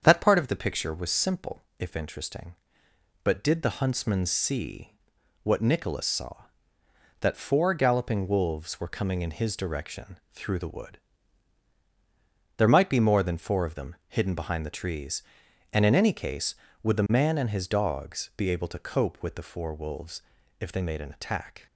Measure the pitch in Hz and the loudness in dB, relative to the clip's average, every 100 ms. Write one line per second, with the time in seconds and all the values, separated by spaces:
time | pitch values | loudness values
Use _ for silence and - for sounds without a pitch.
0 | - 170 - 190 139 - 104 - 85 80 | 8 6 6 4 2 -2 -2 -4 -6 -4
1 | 87 - - 185 - - _ _ 90 80 | -4 -2 -2 -4 -6 -12 _ _ -6 -6
2 | 76 - - - 85 - _ _ _ _ | -6 -8 -10 -10 -14 -18 _ _ _ _
3 | _ _ - 95 143 165 123 - 131 127 | _ _ -2 2 2 2 0 0 -2 0
4 | - 98 90 - - 135 71 50 - _ | 0 0 0 -2 -2 -4 -6 -10 -16 _
5 | _ _ _ _ 107 104 113 170 92 71 | _ _ _ _ 0 2 4 2 0 -4
6 | - - 62 - - _ _ _ _ _ | -4 -6 -8 -14 -20 _ _ _ _ _
7 | _ _ 95 - - 143 175 175 131 123 | _ _ -2 -2 0 2 2 4 4 4
8 | - 107 95 101 87 78 78 - 85 - | 0 -2 2 2 2 -2 -6 -8 -8 -2
9 | 98 92 85 - 113 - 92 73 - - | -2 0 -2 -2 -4 -2 -4 -4 -6 -14
10 | - 95 _ - - 90 82 58 57 - | -14 -18 _ -12 -4 -4 -4 -8 -12 -16
11 | _ _ _ _ _ _ _ _ _ _ | _ _ _ _ _ _ _ _ _ _
12 | _ _ _ _ _ - 110 147 190 127 | _ _ _ _ _ 4 6 8 6 4
13 | 110 104 90 85 - 98 85 73 69 - | 4 4 2 -2 -2 -2 -2 -4 -12 -14
14 | _ - 95 82 76 82 78 - 90 78 | _ -2 0 -2 -2 -4 -4 -6 -6 -6
15 | 69 - _ _ _ _ _ 107 104 143 | -6 -10 _ _ _ _ _ 4 6 6
16 | 220 - 71 69 - - - _ 110 107 | 4 0 -6 -4 -8 -10 -20 _ 0 2
17 | 101 120 151 156 123 101 90 101 98 69 | 2 2 2 0 -2 -4 0 0 0 -2
18 | 71 - - - 95 87 87 - - 139 | -8 -12 -14 -4 -2 0 -4 -8 -4 -2
19 | 110 - 85 - - 87 82 78 76 76 | -2 -2 -8 -8 -10 -8 -6 -6 -6 -6
20 | 78 - _ _ _ _ 92 98 87 78 | -10 -14 _ _ _ _ -6 -4 -4 -4
21 | 73 - - 101 - - - | -8 -12 -6 -6 -6 -20 -20